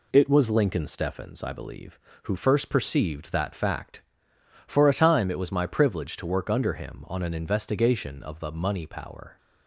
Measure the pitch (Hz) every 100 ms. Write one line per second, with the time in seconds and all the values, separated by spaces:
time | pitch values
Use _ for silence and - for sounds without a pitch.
0 | _ 139 139 147 113 110 101 90 76 -
1 | 73 - 50 - 67 65 53 52 - -
2 | _ - - 95 131 139 - 135 - 151
3 | 92 71 - 82 73 - 101 92 - -
4 | _ _ _ _ _ - - - 147 135
5 | 165 147 95 85 92 92 87 - 143 82
6 | 71 - 85 92 90 117 113 76 67 67
7 | 73 92 87 82 80 107 - 98 117 120
8 | 71 67 53 80 78 80 92 101 80 -
9 | - - - - _ _